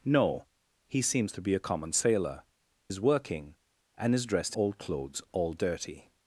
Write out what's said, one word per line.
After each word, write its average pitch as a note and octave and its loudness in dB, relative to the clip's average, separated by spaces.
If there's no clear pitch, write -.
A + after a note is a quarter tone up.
"No, A2+ 2
he C3+ 0
seems A#2+ 0
to - -8
be G2 2
a F#2 2
common D#2+ -4
sailor; F#2 2
is F#2+ -8
working, F#2+ 0
and A#2+ 2
is B2 0
dressed F#2+ -2
old G#2 0
clothes C#2 -6
all E2+ -2
dirty. D#2+ -6